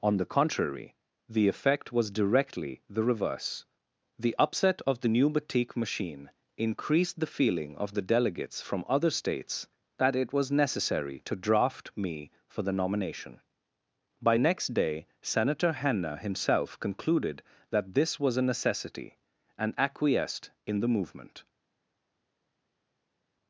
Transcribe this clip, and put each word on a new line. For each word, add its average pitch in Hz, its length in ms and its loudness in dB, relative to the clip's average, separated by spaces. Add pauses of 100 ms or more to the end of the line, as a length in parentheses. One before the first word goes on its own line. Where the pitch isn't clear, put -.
On 104 140 2
the 92 80 0
contrary, 82 680 -2 (340)
the 110 180 4
effect - 440 0
was 117 180 2
directly 98 800 0
the 107 140 -2
reverse. 101 640 -2 (520)
The 117 220 0
upset 185 480 2
of 131 140 0
the 120 80 2
New 120 220 6
Batik 147 460 0
machine 82 560 -6 (260)
increased 151 640 0
the 151 140 -4
feeling 82 440 0
of 101 180 -6
the 101 80 0
delegates 92 580 0
from 95 280 -4
other 143 220 2
States - 560 -4 (300)
that 131 180 2
it 127 180 -2
was 139 200 0
necessary 85 720 0
to - 100 -2
draft 107 600 0
me 82 340 -4 (160)
for - 160 -6
the 95 100 0
nomination. 95 680 -2 (840)
By 117 140 6
next 139 400 2
day 80 320 0 (160)
Senator 147 500 0
Hanna 104 460 -2
himself 98 600 0
concluded 104 640 -2 (280)
that 98 240 0
this 147 260 0
was 131 160 2
a 127 60 2
necessity, 117 720 -2 (400)
and 110 220 -2
acquiesced 135 720 0 (160)
in 104 140 0
the 117 80 0
movement. 85 560 -4 (2000)